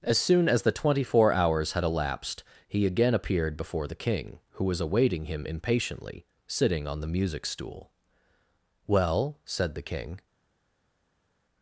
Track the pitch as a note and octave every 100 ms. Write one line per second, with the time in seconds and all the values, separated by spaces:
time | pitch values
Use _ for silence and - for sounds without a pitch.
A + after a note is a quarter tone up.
0 | - - - F3+ E3 A2+ A2+ - D3+ C#3
1 | B2+ A#2 G#2+ D#2 E2+ D#2+ D#2 F2+ E2+ D#2+
2 | C#2+ B1+ - - - - _ G#2 G2+ F2+
3 | B2 A2+ - F2+ D#2+ D2+ D#2 D#2+ D2 -
4 | - F#2+ G#1 - _ - F#2+ F2 E2 G2+
5 | C3 F2 D2+ D#2 D2+ E2 - A#2+ - -
6 | G1+ G1+ _ _ - - A#2+ E2 D2 D2+
7 | D#2 F2 F#2+ D2 - - A#1 F2+ - _
8 | _ _ _ _ _ _ _ _ - G2
9 | E2+ E2+ C#3 D3 - - F2 D2+ - D#2
10 | A#1+ F#2 _ _ _ _ _ _ _ _
11 | _ _ _ _ _ _